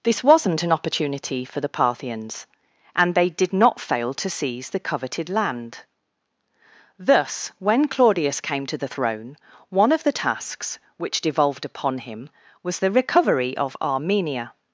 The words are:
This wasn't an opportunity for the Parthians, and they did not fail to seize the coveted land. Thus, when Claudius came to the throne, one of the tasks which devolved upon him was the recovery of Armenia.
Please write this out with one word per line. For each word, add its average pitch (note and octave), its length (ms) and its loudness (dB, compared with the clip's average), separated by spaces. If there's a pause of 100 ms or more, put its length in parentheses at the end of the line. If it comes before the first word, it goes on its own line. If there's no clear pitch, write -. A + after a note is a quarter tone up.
This A#3 200 2
wasn't B3 400 6
an E3+ 80 0
opportunity C#3+ 720 -2
for C#3 160 -6
the C3+ 80 -4
Parthians, A#2+ 800 -4 (480)
and F3 180 2
they F3+ 160 2
did F3+ 240 -2
not G3+ 260 2
fail B2 360 -2
to - 160 -6
seize B2+ 400 -6
the F#3+ 80 -4
coveted D3+ 500 -6
land. C3+ 560 -4 (1120)
Thus, F#3 640 2
when A#3 280 4
Claudius F3 540 4
came C#3 240 -4
to C#3 120 -6
the C3+ 100 -4
throne, A#2 500 -4 (320)
one G3+ 220 4
of D#4 120 0
the D4 80 2
tasks - 680 -6 (180)
which - 240 -4
devolved C#3+ 440 0
upon C3+ 340 -4
him A#2 300 -12 (340)
was F3+ 160 -6
the F#3+ 140 0
recovery G3+ 680 2
of C3+ 240 -2
Armenia. C#3+ 720 0 (200)